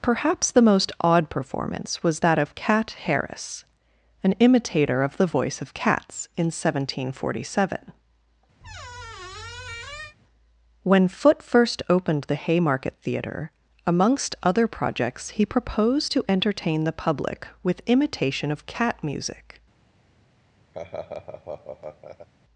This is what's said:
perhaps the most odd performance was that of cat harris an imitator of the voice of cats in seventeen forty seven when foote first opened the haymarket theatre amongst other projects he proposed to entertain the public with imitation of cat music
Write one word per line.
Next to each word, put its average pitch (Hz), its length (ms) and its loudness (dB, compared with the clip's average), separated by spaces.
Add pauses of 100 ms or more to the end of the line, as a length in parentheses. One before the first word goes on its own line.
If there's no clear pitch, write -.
perhaps - 500 0
the 240 120 8
most 202 280 6 (100)
odd 170 280 4
performance - 720 -6
was 165 200 0
that 160 200 4
of 147 160 -2
cat 220 480 -2
harris - 640 -4 (580)
an 190 160 4
imitator 160 640 4
of 139 140 -2
the 190 100 4
voice 135 340 -2
of 139 120 -12
cats - 640 -2
in 165 140 0
seventeen 139 600 -2
forty 120 360 -6
seven - 440 -2 (3000)
when 185 240 4
foote - 340 2
first - 460 2
opened 175 360 2
the 143 120 -2
haymarket 165 680 0
theatre - 480 -6 (380)
amongst 190 520 2
other 220 280 2
projects - 640 -4
he 214 140 0
proposed 240 680 0
to - 160 -2
entertain 185 560 0
the 160 140 -2
public - 500 -4 (160)
with 180 240 -2
imitation 185 640 2
of - 140 -8
cat - 360 -4
music - 580 -8 (3000)